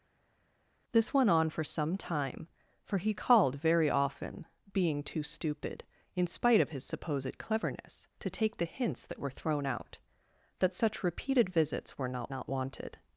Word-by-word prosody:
"This 230 +2 +4
went 265 -5 +5
on 160 -1 +5
for 155 0 -3
some 155 +4 +1
time, 150 -5 -3 0.4
for 195 - -1
he 215 +4 0
called 185 - +5
very 160 +1 +4
often, 140 -1 -1 0.3
being 160 -7 +1
too 155 +1 -4
stupid, 150 0 -3 0.3
in 180 -1 +2
spite 230 +6 +5
of - - +1
his 135 -5 -5
supposed 140 -4 -3
cleverness, 220 0 -4
to - - -4
take 220 0 0
the 170 - 0
hints 235 +7 -2
that - - -8
were 140 - -3
thrown 145 0 -2
out, 135 - -5 0.6
that 185 -1 +2
such 220 +1 +1
repeated 230 +6 +2
visits 160 -5 0
were 130 -2 -1
not 125 +2 -5
not 135 -2 -7
wanted. 135 0 -4
160 Hz, 165 wpm, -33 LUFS, 140-200 Hz, 0.6 s, went